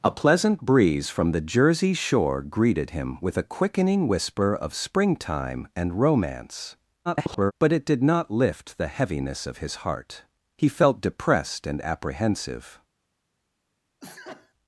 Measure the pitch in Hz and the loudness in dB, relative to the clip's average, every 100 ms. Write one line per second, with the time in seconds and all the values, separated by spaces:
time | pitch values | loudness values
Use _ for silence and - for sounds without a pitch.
0 | 107 - 147 175 214 208 - 135 92 73 | -2 2 2 4 2 0 2 4 4 2
1 | 73 - 85 82 80 117 147 165 190 180 | -4 -2 0 0 0 4 4 4 0 0
2 | - 131 73 67 71 104 117 82 67 78 | 0 0 2 -2 -6 0 2 2 -4 -6
3 | 65 65 90 90 - - 196 - 185 196 | -6 -4 -4 -4 -6 -4 -2 0 0 0
4 | 143 90 - - 101 104 80 - - 190 | 0 0 -2 0 0 0 -6 -8 -4 0
5 | 202 151 - 76 65 64 - - 87 90 | 2 0 -2 -4 -4 -8 -8 -4 -2 2
6 | 143 139 78 62 60 - - - _ _ | 2 4 0 -6 -14 -16 -16 -18 _ _
7 | 175 165 - - 101 - 156 160 - 139 | -6 -4 -4 0 0 4 2 4 2 2
8 | 139 170 - 107 123 80 - - 78 - | 4 2 0 0 0 0 -12 -6 -6 -2
9 | 131 76 67 67 67 64 76 - 92 73 | -2 -2 -4 -6 -10 -8 -10 -6 -6 -6
10 | - - _ _ _ _ 147 - 147 123 | -8 -20 _ _ _ _ 0 6 4 4
11 | 95 - - 110 - - 73 71 - 80 | -4 -2 2 2 0 -8 -6 -4 -4 -4
12 | 78 71 110 98 - 60 - - _ _ | -6 -2 0 0 -4 -10 -12 -20 _ _
13 | _ _ _ _ _ _ _ _ _ _ | _ _ _ _ _ _ _ _ _ _
14 | - - 1077 - _ _ | -20 -18 -18 -18 _ _